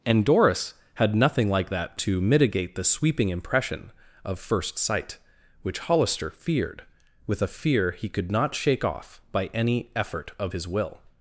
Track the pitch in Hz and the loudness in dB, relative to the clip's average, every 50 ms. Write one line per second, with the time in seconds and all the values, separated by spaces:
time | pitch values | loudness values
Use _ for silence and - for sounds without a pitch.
0 | _ 113 113 113 101 131 156 220 220 127 90 - - - - - _ _ _ - | _ 4 4 4 6 6 6 6 6 4 4 0 -6 -10 -12 -20 _ _ _ 0
1 | 117 107 107 107 123 151 - 131 110 101 98 95 92 - 95 87 82 - - - | 2 2 4 4 2 4 4 2 2 2 2 0 0 0 -4 -4 -4 -6 -8 -6
2 | - 101 95 92 90 104 131 151 147 110 92 95 90 90 _ 98 90 - - - | -2 0 0 2 4 4 6 6 4 4 2 -2 -4 -4 _ -4 -2 -2 -2 0
3 | 151 160 151 - 113 95 90 87 - - - 131 - - - - - 98 - - | 0 0 2 2 0 0 0 -4 -4 -2 -2 -2 -2 -2 -8 -10 -10 -18 -20 -20
4 | - - _ - - - 95 - - - 113 95 85 - - - - - 110 95 | -20 -20 _ -14 -8 -8 -8 -8 -2 0 0 0 0 -4 -6 -6 -4 -2 -2 -2
5 | - - - - _ _ _ _ _ _ _ _ - 95 92 - - - 170 165 | -4 -6 -16 -20 _ _ _ _ _ _ _ _ -6 -6 -6 -6 -2 2 4 4
6 | 123 - - - 90 78 - _ - - 165 135 87 - - - - - _ _ | 4 2 0 -6 -8 -10 -10 _ -4 -2 0 0 -2 -2 -6 -16 -20 -20 _ _
7 | _ _ _ _ - - 104 - 101 92 - - - 160 139 110 92 87 85 - | _ _ _ _ -6 -4 -2 -2 -2 -4 -4 -4 0 0 2 2 2 0 -2 -4
8 | - 104 - 104 90 87 98 110 135 143 - - - 147 135 - - 98 71 57 | -10 -4 -4 -4 -4 0 0 0 0 -2 -4 -2 0 0 0 2 0 -4 -4 -4
9 | - - - - _ _ - 98 95 - - 110 117 120 120 120 - - _ 113 | -12 -18 -20 -20 _ _ -4 -4 -4 -2 -2 -2 0 2 0 0 -2 -4 _ -4
10 | 107 - - 80 - - - - 104 90 - 90 82 87 87 107 98 78 - - | -4 -2 -6 -8 -8 -10 -8 -6 -6 -4 -4 -6 -6 -2 -2 -2 -2 -4 -8 -16
11 | - - _ _ | -20 -20 _ _